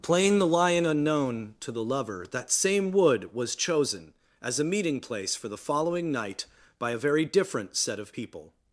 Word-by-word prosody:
Playing 195 +4 +4
the 185 - +4
Lion 170 0 +4
Unknown 145 -8 0
to - - -8
the 115 -1 -5
lover, 110 -7 -4
that 125 -2 -6
same 195 0 +3
wood 190 - +3
was 120 -1 -3
chosen 120 - 0 0.3
as 125 +3 -2
a - - +2
meeting 165 -4 -1
place 95 -5 -4
for 115 - -9
the 105 -1 -10
following 165 +2 -1
night 105 -8 -5 0.3
by 120 -1 -2
a 120 - -3
very 145 +6 +2
different 160 - -1
set - - 0
of - - -12
people. - - -13
145 Hz, 185 wpm, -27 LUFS, 115-170 Hz, 0.3 s, Playing